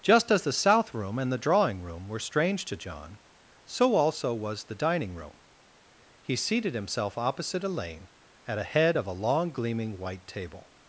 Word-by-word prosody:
Just 230 +3 +6
as 205 -4 +5
the 145 - 0
south 205 - +5
room 110 +1 -5
and 130 -1 -1
the 130 - 0
drawing 155 - +3
room 90 +1 -11
were 110 +2 -6
strange 170 - 0
to - - -5
John, - - -13 0.4
so 250 -3 +3
also 150 -5 +2
was 110 -2 -5
the 110 - -11
dining 155 - 0
room. 85 -4 -14 0.8
He 130 - -2
seated 210 - 0
himself 100 -1 -3
opposite 160 +10 -2
Elaine 85 - -6 0.4
at - - -3
a - - -2
head 160 +2 +4
of - - 0
a 95 - -6
long 135 - 0
gleaming 115 -5 -4
white 95 0 -9
table. 95 -2 -11
125 Hz, 180 wpm, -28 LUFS, -, 0.8 s, Just